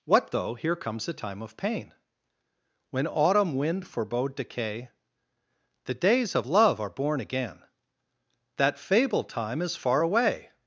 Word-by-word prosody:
What - - +4
though 115 - -2
here 165 +8 -1
comes 115 -9 -6
a 170 - -2
time 100 -7 -8
of 110 0 -12
pain - - -4 1.0
When 130 +2 -1
autumn 175 +1 +3
wind 165 +7 -1
forebode 120 +4 -3
decay? 120 -3 -5 1.0
The 130 - -2
days 210 - +3
of - - +1
love 200 - +5
are 105 -2 -3
born 145 +8 -1
again: 130 +2 -5 0.9
That 140 +1 +2
fabled 240 +7 +2
time 115 +8 -3
is 175 -1 -2
far 130 +5 +2
away! 210 +9 +2
135 Hz, 145 wpm, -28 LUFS, 120-175 Hz, 1.0 s, love